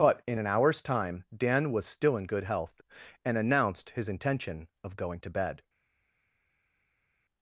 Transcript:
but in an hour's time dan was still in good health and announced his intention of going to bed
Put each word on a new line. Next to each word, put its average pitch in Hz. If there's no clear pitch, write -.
but 143
in 120
an 107
hour's 120
time 90
dan 127
was 104
still 147
in 98
good 101
health 92
and 120
announced 113
his 113
intention 95
of 95
going 87
to 98
bed 87